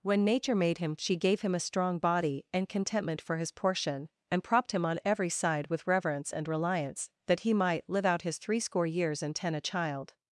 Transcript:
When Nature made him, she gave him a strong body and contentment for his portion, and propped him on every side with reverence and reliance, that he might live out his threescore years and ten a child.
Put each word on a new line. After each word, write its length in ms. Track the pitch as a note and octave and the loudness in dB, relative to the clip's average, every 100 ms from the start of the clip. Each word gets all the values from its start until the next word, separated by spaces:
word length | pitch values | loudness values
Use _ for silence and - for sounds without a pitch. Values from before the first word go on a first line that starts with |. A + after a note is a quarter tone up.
When 220 | F#3+ G3+ | 2 4
Nature 300 | G3+ B3+ - | 4 2 2
made 240 | G#3 E3+ E3+ | 2 2 2
him, 160 | E3 D#3 | -2 -4
she 180 | - | -2
gave 260 | F3 F#3+ G#3+ | 2 2 2
him 120 | G3 | 0
a 60 | F3 | -2
strong 400 | - F#3+ F3+ F3 | -2 0 0 2
body 440 | F3 F3 D#3+ C#3 - | 2 2 0 -2 -4
and 160 | F#3 F#3+ | -4 -2
contentment 540 | G3+ G3 A3 E3 D#3 | -2 0 -2 -2 -4
for 160 | - E3 | -2 -2
his 140 | E3 | -2
portion, 580 | - F#3+ F#3 E3 C#3 D3+ _ _ | -2 -2 0 -2 -4 -8 _ _
and 120 | F3+ | -2
propped 280 | - A#3 - | 2 0 2
him 120 | F#3+ | -2
on 160 | E3+ E3 | 0 0
every 240 | G3 G#3+ F3+ | 0 0 0
side 400 | - F3 D3+ C#3+ | 0 0 0 -2
with 160 | D#3+ | -4
reverence 480 | - F#3 E3+ C#3+ C#3+ | 2 2 2 -4 -4
and 140 | - D#3 | -6 -2
reliance, 640 | D#3 E3+ F#3 C#3 - - _ - | 0 0 0 -2 -6 -12 _ 0
that 140 | F3+ | 2
he 120 | A3+ | 4
might 340 | G#3+ F#3 E3 - | 2 2 0 -2
live 200 | F#3+ F#3+ | 0 2
out 160 | F3 | 2
his 160 | F3 D#3 | -2 -6
threescore 480 | - A3+ - F#3 E3 | -2 -2 0 0 0
years 340 | E3+ E3 D3+ | 0 0 -2
and 140 | D3 | -4
ten 180 | D#3 F3+ | -4 -2
a 80 | D3+ | -2
child. 540 | - F#3 D#3+ C#3 C3+ _ _ | -2 -2 -2 -4 -8 _ _